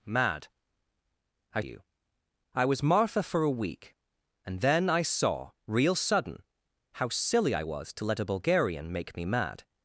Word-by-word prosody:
Mad? - - 0 1.1
I - - 0
you, - - -11 0.7
I 125 - +3
was 135 +2 +1
Martha 210 +7 +4
for 165 -1 -1
a 150 - +3
week, 110 - -6 0.5
and 95 0 -8
then 165 +7 +4
I 170 +1 +3
saw, 65 - 0 0.2
real 130 +12 +3
sudden, - - 0 0.5
how - - -2
silly 235 -2 +2
I 80 - -1
was 75 -3 -7
to 105 - -7
let 110 0 -1
a 105 - -1
bulgarian 95 - 0
make 85 0 -7
me 85 - -5
mad. 105 +1 -2
125 Hz, 160 wpm, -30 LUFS, -, 1.1 s, Martha